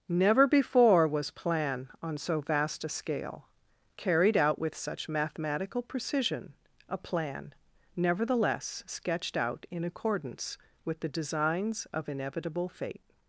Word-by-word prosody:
Never 205 +10 +7
before 240 - +7
was 150 -1 -2
plan 145 -6 -2
on 160 -2 -4
so 155 +1 -1
vast 150 +1 0
a - - -4
scale - - -5 0.5
carried 185 +3 +4
out 150 -3 +4
with 160 -1 -2
such - - -6
mathematical 155 +8 -2
precision 260 +2 -2 0.3
a - - -3
plan, 155 -4 -5 0.4
nevertheless, 220 +8 +1
sketched - - -3
out - - -1
in 170 -1 -5
accordance 175 - -3 0.3
with 160 -1 -4
the 160 - -3
designs 160 +8 -1
of 155 -1 -4
inevitable 155 +5 -4
fate. - - -8
165 Hz, 125 wpm, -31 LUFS, 150-195 Hz, 0.5 s, Never